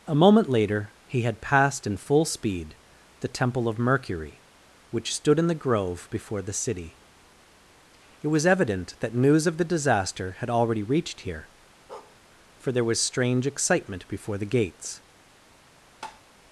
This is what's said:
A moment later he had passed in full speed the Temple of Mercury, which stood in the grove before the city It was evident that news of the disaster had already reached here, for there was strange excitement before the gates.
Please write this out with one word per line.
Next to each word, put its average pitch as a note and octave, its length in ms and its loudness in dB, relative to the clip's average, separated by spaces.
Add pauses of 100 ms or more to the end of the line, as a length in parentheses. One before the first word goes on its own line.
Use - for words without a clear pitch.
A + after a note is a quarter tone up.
A D#3+ 80 0
moment F#3+ 340 8
later G#2 440 0 (120)
he B2+ 160 -2
had A2+ 200 -2
passed C#3 440 2
in G#2 100 -2
full D3 300 2
speed F2+ 500 -6 (440)
the - 80 -6
Temple B2 400 -2
of A2+ 100 -2
Mercury, A#2+ 640 -2 (480)
which - 240 -4
stood D3 240 2
in E3 80 2
the E3+ 100 0
grove G2+ 540 -2
before G#2 320 -6
the G2 120 -8
city F2+ 440 -6 (1200)
It D3+ 60 -4
was D#3 180 2
evident B2+ 540 0
that A2+ 140 -4
news C#3+ 320 6
of E3 120 -2
the F3 60 0
disaster A#2 760 0
had A#2+ 100 -8
already A#2 340 2
reached C#3 400 -2
here, D#2+ 280 -10 (1080)
for - 140 -6
there B2 140 0
was A2+ 160 0
strange B2 480 0
excitement C3 580 -4
before G#2 320 -6
the G#2 80 -4
gates. G2+ 540 -4 (1500)